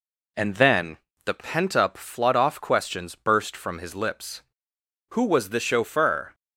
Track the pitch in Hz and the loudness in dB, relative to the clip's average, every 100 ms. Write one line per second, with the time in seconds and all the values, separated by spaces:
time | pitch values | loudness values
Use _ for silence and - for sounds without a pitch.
0 | _ _ _ - 104 98 135 101 85 78 | _ _ _ -4 -4 4 4 4 -2 -12
1 | _ _ - - - 160 185 131 95 - | _ _ -8 -6 -4 -2 0 2 0 -2
2 | - - 120 123 139 - - 117 - 92 | -14 0 2 4 2 0 0 0 0 -10
3 | 87 - - 107 - - 98 85 85 92 | -10 -4 2 2 0 -10 -8 -8 -10 -6
4 | 107 - - - _ _ _ _ _ _ | -6 -6 -14 -16 _ _ _ _ _ _
5 | _ - 240 151 98 113 - 120 110 151 | _ -2 2 2 2 -4 2 0 2 2
6 | 151 78 - _ _ | 2 0 -6 _ _